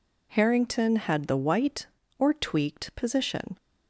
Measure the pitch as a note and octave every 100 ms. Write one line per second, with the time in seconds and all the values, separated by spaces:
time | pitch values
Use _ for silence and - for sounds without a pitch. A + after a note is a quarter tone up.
0 | _ _ _ - A3 A#3+ A#3+ - A3+ A3
1 | - D3+ C#3+ C3+ C#3 F#3 C#4 - - _
2 | _ _ C#4+ D4+ - D#3 D3 - - -
3 | A#3 C4+ - - - - _ _